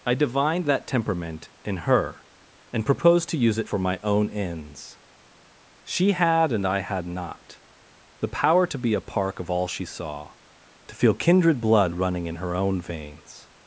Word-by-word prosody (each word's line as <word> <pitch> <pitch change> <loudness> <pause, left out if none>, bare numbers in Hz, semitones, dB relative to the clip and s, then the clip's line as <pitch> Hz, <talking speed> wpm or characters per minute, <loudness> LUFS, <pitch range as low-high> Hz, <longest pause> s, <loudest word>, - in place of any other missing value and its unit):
I 125 -1 +1
divined 150 +5 +1
that 145 -2 0
temperament 85 - -4
in 100 -3 -4
her 80 - 0 0.5
and 110 -1 -2
proposed 170 +4 +4
to 165 - -2
use 115 -4 +2
it 110 - -4
for - - -2
my 95 -1 -1
own 105 0 +1
ends. 85 -8 -8 0.9
She 195 +3 +2
had 165 -5 +3
and 100 -3 -1
I 95 +1 +1
had 95 -2 -4
not, 90 0 -10 0.6
the - - -2
power 180 +3 +4
to 175 -5 -6
be 120 -3 -1
a - - 0
park 95 -1 -4
of 90 - -10
all 90 0 0
she - - -5
saw, 75 -1 -9 0.5
to - - -15
feel - - +4
kindred 165 -6 +4
blood 105 -6 +3
running 90 -2 -2
in 85 - -6
her 90 +1 -5
own 95 0 0
veins. 75 -3 -12
100 Hz, 175 wpm, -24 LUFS, 90-140 Hz, 0.9 s, proposed